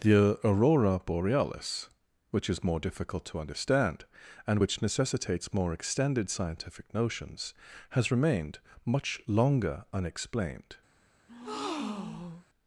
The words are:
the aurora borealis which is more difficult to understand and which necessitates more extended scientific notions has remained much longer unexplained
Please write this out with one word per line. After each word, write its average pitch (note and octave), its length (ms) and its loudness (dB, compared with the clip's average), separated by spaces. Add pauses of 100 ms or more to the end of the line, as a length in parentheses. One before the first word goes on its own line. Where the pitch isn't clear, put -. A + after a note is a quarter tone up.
the G#2 420 8
aurora G#2+ 540 6
borealis F#2 880 -2 (440)
which - 180 0
is F2+ 140 -2
more E2 160 0
difficult F2 460 -6
to - 140 -8
understand F#2+ 640 -2 (420)
and G#2+ 120 2
which G2 260 2
necessitates - 720 -2
more F2+ 180 0
extended B2+ 560 -2
scientific - 640 -8
notions - 600 -4 (380)
has B2 200 2
remained A#2 480 0 (240)
much - 420 -4
longer A2 680 2
unexplained F2+ 840 -4 (1900)